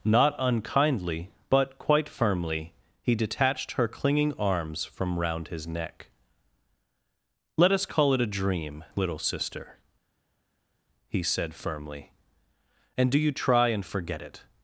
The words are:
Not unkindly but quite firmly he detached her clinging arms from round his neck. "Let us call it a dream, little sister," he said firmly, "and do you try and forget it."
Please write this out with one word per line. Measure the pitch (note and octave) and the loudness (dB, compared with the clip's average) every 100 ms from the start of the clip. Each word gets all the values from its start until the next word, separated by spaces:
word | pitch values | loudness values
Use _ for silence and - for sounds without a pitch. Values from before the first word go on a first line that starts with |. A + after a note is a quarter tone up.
Not | G#2+ A2+ C#3+ D3 | 4 4 4 2
unkindly | B2+ A#2 - C#3 D3+ A#2+ F2 E2 F#2 _ _ | 0 0 0 2 2 2 -2 -4 -8 _ _
but | C3+ C3+ - | 2 2 -4
quite | - D3+ D3 | 2 2 2
firmly | - A2 F2+ E2 D#2+ D#2+ _ _ _ | 0 2 2 0 -4 -6 _ _ _
he | - | 0
detached | A2+ A2 - C3 C#3 - | 0 0 0 0 0 -6
her | - A2+ | -2 -2
clinging | - C#3+ D3 D3 | 0 0 2 0
arms | - G2+ F#2 D#2+ E2 | 0 0 0 -2 -8
from | - - F2+ F2 | -10 -4 -2 0
round | E2+ E2 D#2 | 0 -2 -4
his | E2+ D#2 | -8 -6
neck. | E2 E2 _ - _ _ _ _ _ _ _ _ _ _ _ _ _ _ - | -6 -6 _ -20 _ _ _ _ _ _ _ _ _ _ _ _ _ _ 2
"Let | F3+ | 4
us | G3 | 4
call | - - C#3+ | 0 2 2
it | C3 | 2
a | A#2 | 0
dream, | G2+ G2 F2+ D2+ D2 - - | 0 0 0 -4 -10 -8 -2
little | F2+ D#2 | -2 -2
sister," | - D#2+ - D2+ D#2 - _ _ _ _ _ _ _ _ _ _ _ _ _ | -6 -6 -8 -8 -14 -20 _ _ _ _ _ _ _ _ _ _ _ _ _
he | G2 | -4
said | E2+ - E2 | -2 -4 -4
firmly, | - E2+ D2+ D2 C#2+ - _ _ _ _ _ _ _ _ - | -6 -8 -6 -8 -12 -14 _ _ _ _ _ _ _ _ 0
"and | B2+ | 2
do | C#3 | 4
you | D3+ | 0
try | C3 - A#2+ A#2+ | 0 2 4 4
and | G#2+ F#2+ | 0 -2
forget | G2 E2+ D#2+ | -4 -4 -6
it." | D#2 - - _ | -8 -16 -20 _